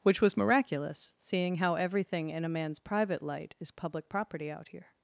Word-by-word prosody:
Which 195 -2 +6
was 205 -2 +7
miraculous, 155 - +2
seeing 180 -1 0
how 175 -1 +3
everything 180 -2 0
in 160 +1 -4
a 165 - -1
man's 160 -2 -3
private 205 -6 0
light 145 -1 -7
is 170 - -9
public 160 -2 -7
property 170 -7 -4
out 150 - -11
here. - - -17
170 Hz, 190 wpm, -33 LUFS, 155-195 Hz, -, was